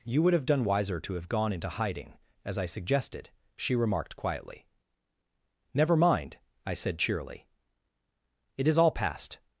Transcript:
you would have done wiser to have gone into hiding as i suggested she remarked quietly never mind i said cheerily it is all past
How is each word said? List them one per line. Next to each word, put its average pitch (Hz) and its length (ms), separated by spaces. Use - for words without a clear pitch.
you 123 200
would 175 100
have 151 120
done 139 180
wiser 98 360
to 92 140
have 87 160
gone 107 240
into 87 160
hiding 90 480
as 98 140
i 95 80
suggested 92 640
she - 200
remarked 107 400
quietly 55 520
never 156 220
mind 143 420
i 92 80
said 87 240
cheerily 82 500
it 135 100
is 151 100
all 165 140
past - 480